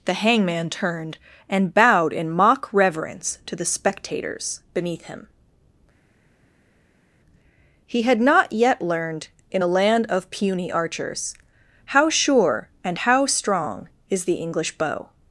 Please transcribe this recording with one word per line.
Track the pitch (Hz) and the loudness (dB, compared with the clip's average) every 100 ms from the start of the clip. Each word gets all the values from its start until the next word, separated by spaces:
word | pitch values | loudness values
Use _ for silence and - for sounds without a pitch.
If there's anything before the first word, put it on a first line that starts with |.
The | - | -4
hangman | 180 214 233 185 170 165 | 0 2 4 2 -2 -6
turned | - 185 165 160 - _ - - | -4 -4 -4 -10 -12 _ -20 -4
and | 190 190 | 0 2
bowed | 202 240 190 156 | 4 6 6 2
in | 90 160 | -2 -4
mock | 170 208 269 - | 2 4 4 0
reverence | 196 190 160 151 - - - | 2 2 0 -10 -8 -10 -10
to | - | -12
the | 175 | -6
spectators | 170 - 196 - - - - - - - _ | -4 -2 -2 -4 -10 -8 -8 -10 -10 -10 _
beneath | 175 175 165 | -6 -6 -8
him. | - - - _ _ _ _ _ _ _ _ _ _ _ _ _ _ _ _ _ _ _ _ _ _ _ _ _ _ | -12 -18 -20 _ _ _ _ _ _ _ _ _ _ _ _ _ _ _ _ _ _ _ _ _ _ _ _ _ _
He | 240 | -2
had | 233 220 | 2 4
not | 247 311 - | 4 4 2
yet | 220 240 - | 2 2 2
learned | 175 165 165 156 - _ _ | -2 -2 -4 -8 -12 _ _
in | 190 | -2
a | 175 | 2
land | 185 202 226 220 | 2 4 2 0
of | 185 - | -4 -4
puny | - 196 185 175 | -4 -2 -2 -4
archers | - 165 - 139 - - - _ _ _ _ - | -4 -4 -6 -8 -8 -10 -12 _ _ _ _ 0
how | 277 311 | 2 4
sure | - - 269 165 107 - _ | 2 4 4 4 0 -6 _
and | 185 170 | -8 -2
how | 240 262 269 | 2 2 2
strong | - - 185 147 98 - _ _ | -2 0 -2 -2 -8 -14 _ _
is | 190 | -4
the | 180 | -2
English | 170 165 160 160 - | -2 -2 -4 -4 -4
bow. | 151 - - _ _ | -4 -4 -10 _ _